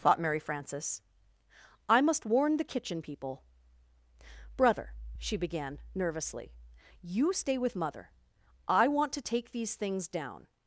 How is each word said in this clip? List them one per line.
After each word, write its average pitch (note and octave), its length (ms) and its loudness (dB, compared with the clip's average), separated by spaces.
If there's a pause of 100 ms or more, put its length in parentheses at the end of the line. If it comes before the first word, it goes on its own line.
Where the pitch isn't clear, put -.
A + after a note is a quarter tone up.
thought - 180 6
Mary D#3 200 0
Frances, D3 640 -8 (840)
"I A#3 140 8
must D4+ 240 2
warn C#4+ 320 4
the D4+ 140 -4
Kitchen E3 320 -4
People." C3+ 420 -8 (1120)
"Brother," - 380 4 (240)
she - 200 -4
began, D3 420 -4 (160)
nervously, D#3+ 580 -4 (480)
"you A3 320 2
stay C4+ 240 -2
with B3 180 0
Mother D3 360 -4 (580)
I G#3 200 6
want C#4+ 240 0
to C#4+ 80 -8
take A#3 300 -4
these A#3 240 -6
things F#3+ 320 -4
down." A2+ 400 -8 (180)